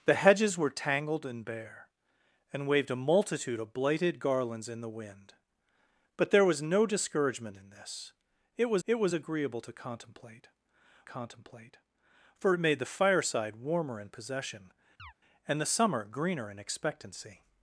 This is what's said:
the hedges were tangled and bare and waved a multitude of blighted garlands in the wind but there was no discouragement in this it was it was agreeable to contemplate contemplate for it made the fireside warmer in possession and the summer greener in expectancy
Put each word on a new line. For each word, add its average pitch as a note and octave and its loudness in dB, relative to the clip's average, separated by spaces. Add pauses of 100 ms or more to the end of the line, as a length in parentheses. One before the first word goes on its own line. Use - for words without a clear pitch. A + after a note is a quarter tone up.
the D3+ 6
hedges G3 6
were D3 0
tangled D3 -2
and A#2+ -8
bare A2+ -12 (600)
and C#3 -4
waved C#3+ 4
a B2+ 0
multitude C#3 0
of A2 -8
blighted D3+ 0
garlands B2 0
in A#2 -10
the A#2 -8
wind G2+ -14 (840)
but F3 2
there G3+ 8
was E3 4
no F3+ 2
discouragement C3 -2
in G2 -20
this - -16 (460)
it A#3 0
was F#3+ 0
it A3+ 2
was F#3 2
agreeable D3 -4
to A#2+ -16
contemplate A#2 -14 (560)
contemplate A#2 -16 (640)
for F#3+ 4
it F3 -2
made D#3 4
the B2 -2
fireside C3 0
warmer C3+ -4
in G2+ -14
possession A2+ -10 (760)
and D3 -2
the D3+ -2
summer D3+ 0
greener B2+ -4
in G2 -14
expectancy - -10 (200)